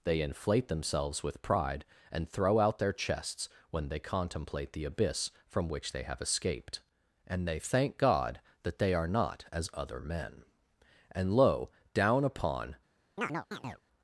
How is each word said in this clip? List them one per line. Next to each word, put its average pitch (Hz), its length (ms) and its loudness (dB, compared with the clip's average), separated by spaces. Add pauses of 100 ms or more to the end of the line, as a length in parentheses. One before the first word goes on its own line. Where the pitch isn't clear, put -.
They 80 180 2
inflate 101 460 2
themselves 73 560 -2
with - 180 -4
pride, 69 440 0 (260)
and 82 160 -2
throw 101 320 4
out 107 200 4
their 98 140 2
chests - 540 -4 (220)
when 78 200 -4
they 73 100 -4
contemplate 78 760 -4
the 78 120 -4
Abyss - 460 0 (160)
from 85 220 -2
which 73 240 -4
they 65 120 -6
have - 180 -6
escaped, - 580 -2 (480)
and 90 200 -2
they 78 120 -2
thank - 380 0
God 71 420 2 (220)
that - 160 -4
they 95 160 4
are 82 140 2
not 98 440 0
as - 220 -4
other 67 260 -6
men. 76 440 -8 (680)
And 92 220 2
lo! 80 340 6 (220)
down 113 320 4
upon 69 520 -2 (1300)